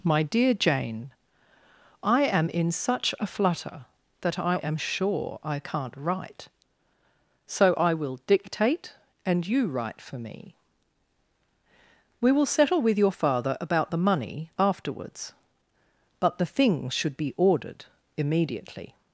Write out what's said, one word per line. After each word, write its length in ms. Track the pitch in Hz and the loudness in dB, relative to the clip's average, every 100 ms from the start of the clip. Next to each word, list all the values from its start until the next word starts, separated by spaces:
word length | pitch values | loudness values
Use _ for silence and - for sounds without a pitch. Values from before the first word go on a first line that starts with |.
My 200 | 170 151 | 2 2
dear 320 | 151 226 254 | 2 2 2
Jane, 580 | 208 170 135 123 113 131 _ _ _ _ _ _ _ _ _ | 4 2 2 -2 -8 -12 _ _ _ _ _ _ _ _ _
I 220 | - 254 | 0 2
am 260 | 285 185 165 | 2 2 0
in 220 | 175 170 | 0 0
such 420 | - - 247 - - | -2 -2 -2 -2 -4
a 80 | 208 | -8
flutter, 580 | - 190 170 - - 123 _ _ _ | 0 0 0 -8 -14 -20 _ _ _
that 180 | 175 165 | -4 -2
I 160 | 170 180 | -2 0
am 140 | 156 156 | -2 -4
sure 640 | - - 190 165 - - | -4 -2 -2 -2 -4 -8
I 160 | 151 143 | -6 -6
can't 340 | - 147 131 139 | -4 -6 -6 -6
write; 500 | 151 185 - - - _ _ _ _ _ _ _ _ _ - | -4 -4 -8 -16 -20 _ _ _ _ _ _ _ _ _ -14
so 280 | - 190 | 4 4
I 200 | 170 170 | 4 0
will 280 | 165 143 127 - | 0 -4 -6 2
dictate, 680 | 202 - - 214 320 - - _ _ - | 2 2 -2 0 0 -8 -20 _ _ -2
and 200 | 175 175 | 0 0
you 220 | 262 214 | -2 0
write 320 | 127 110 - | -2 -4 -10
for 180 | - 127 | -12 -10
me. 380 | 113 - - _ _ _ _ _ _ _ _ _ _ _ _ _ _ _ _ _ | -10 -12 -16 _ _ _ _ _ _ _ _ _ _ _ _ _ _ _ _ _
We 100 | 240 | 4
will 140 | 277 285 | 4 2
settle 360 | - 285 349 | 2 4 4
with 160 | 226 202 | 2 4
your 140 | 196 | 2
father 460 | - 151 127 123 131 | 2 2 2 0 -4
about 320 | 156 165 - | 0 0 0
the 60 | 165 | 0
money 540 | 190 175 113 113 160 - | 2 0 -2 -8 -10 0
afterwards; 760 | 196 - - 120 - - - _ _ _ _ _ _ _ _ _ | 0 0 -6 -8 -12 -12 -16 _ _ _ _ _ _ _ _ _
but 160 | 180 - | 0 0
the 80 | 175 | -2
things 480 | - 269 147 127 | 4 4 4 -2
should 240 | - 156 135 | -4 -4 -4
be 160 | 147 - | -6 2
ordered 480 | 185 156 98 80 - _ _ - | 4 4 -2 -16 -20 _ _ -4
immediately." 800 | 147 160 156 113 - - 85 _ _ | 0 2 0 -4 -10 -14 -16 _ _